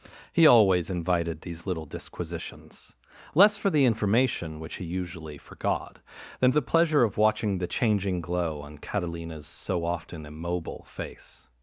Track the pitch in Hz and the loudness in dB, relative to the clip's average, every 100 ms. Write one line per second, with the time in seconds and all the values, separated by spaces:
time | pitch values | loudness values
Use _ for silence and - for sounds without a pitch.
0 | - - - - 160 120 98 90 85 87 | -20 -20 -6 4 6 8 6 4 2 -2
1 | 82 87 85 80 87 82 - 82 78 85 | 2 2 0 -4 -8 -6 -4 -4 -4 -8
2 | - - 80 82 - 73 78 - - _ | -8 -6 -6 -6 -8 -14 -16 -16 -18 _
3 | _ - - 156 208 - 196 156 131 107 | _ -20 -2 4 4 4 0 4 4 4
4 | 101 113 131 - 80 78 80 - 85 90 | 2 4 2 -2 -6 -6 -8 -6 -4 -2
5 | 87 82 78 73 - - 101 92 85 - | -4 -6 -8 -10 -14 -4 0 0 -4 -16
6 | _ - - - 127 139 127 165 165 151 | _ -18 -18 2 4 4 2 2 4 4
7 | 113 104 107 - 107 95 87 - 117 104 | 2 4 2 2 -2 -2 -2 0 2 2
8 | 98 90 85 87 85 76 73 76 - 101 | 0 -2 -2 -2 -2 -4 -8 -12 -4 -2
9 | 87 82 82 80 76 - - 90 85 85 | -2 -4 -6 -8 -10 -10 -2 -2 0 -4
10 | - 82 76 78 85 90 78 - - - | -6 -10 -8 -6 -2 -2 -4 -10 -10 -8
11 | 78 69 - - - _ | -8 -8 -18 -20 -20 _